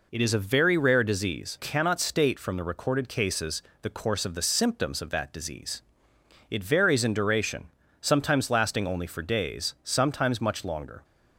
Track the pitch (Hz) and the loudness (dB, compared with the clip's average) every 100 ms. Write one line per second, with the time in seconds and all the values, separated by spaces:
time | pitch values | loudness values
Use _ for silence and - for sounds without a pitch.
0 | _ 113 117 110 98 131 175 170 139 127 | _ 0 2 2 2 4 4 4 6 6
1 | 110 98 98 67 - - - 147 165 175 | 4 0 0 -4 -8 -10 -4 0 0 0
2 | - - 143 - - 92 85 87 - 131 | -2 2 2 2 -4 -4 -4 -4 -2 -2
3 | 131 - 98 - 80 - - _ 110 - | -4 -2 0 0 -4 -6 -12 _ -10 -4
4 | 113 104 98 85 - - 240 226 76 71 | -2 -2 -4 -4 -2 2 0 0 -4 -4
5 | 82 82 69 80 78 62 - - _ _ | -4 -4 -4 -10 -10 -10 -10 -12 _ _
6 | _ _ _ - _ 110 95 160 196 135 | _ _ _ -20 _ -6 2 4 6 4
7 | 117 104 101 110 101 - 90 _ _ _ | 2 2 2 2 0 -6 -12 _ _ _
8 | - 143 147 143 - 117 110 113 92 90 | 0 2 4 0 2 2 2 0 -2 -2
9 | 85 - 82 113 80 57 - - - - | -4 -8 -2 -2 -2 -4 -8 -8 -4 0
10 | 139 - 131 117 110 - 95 78 69 - | 0 0 -2 0 -2 -2 -6 -6 -8 -16
11 | _ _ _ | _ _ _